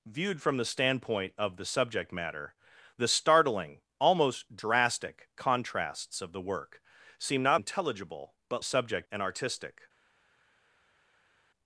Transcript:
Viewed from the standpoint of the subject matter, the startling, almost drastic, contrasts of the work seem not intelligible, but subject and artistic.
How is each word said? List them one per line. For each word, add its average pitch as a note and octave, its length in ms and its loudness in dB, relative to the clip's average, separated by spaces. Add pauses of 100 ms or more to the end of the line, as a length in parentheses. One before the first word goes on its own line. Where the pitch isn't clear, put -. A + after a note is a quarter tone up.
Viewed D3+ 360 -4
from C#3+ 180 2
the A#2 80 0
standpoint A#2+ 720 0
of F#2+ 200 -2
the G2 80 -8
subject A2 460 -2
matter, D#2 420 -6 (440)
the A#2+ 100 2
startling, A2 720 4 (200)
almost D3 560 2
drastic, A2+ 800 0
contrasts A2+ 880 -2
of F2 100 -10
the F#2+ 80 -8
work F#2 420 -6 (360)
seem C3+ 240 0
not C#3+ 180 6
intelligible, G2 800 -4 (140)
but A#2+ 160 -4
subject A2+ 480 -2
and G#2 100 -6
artistic. - 600 -6 (1800)